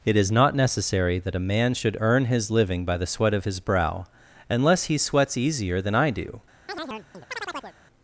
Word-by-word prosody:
It 110 -1 +2
is 100 -1 +3
not 135 +5 +4
necessary 100 -8 +1
that 95 +1 -7
a 90 - -2
man 110 +7 0
should 115 -3 -2
earn 120 +4 +3
his 115 -3 -1
living 95 -6 +1
by 90 0 -2
the 90 - -4
sweat 110 +3 0
of 105 0 -2
his 95 -3 -5
brow, 95 -1 -1 0.4
unless 155 +10 +3
he 155 -2 -1
sweats 140 -2 +1
easier 110 - -1
than 100 +2 -4
I 155 +6 +4
do. - - -9
110 Hz, 180 wpm, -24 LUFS, 95-125 Hz, 0.4 s, not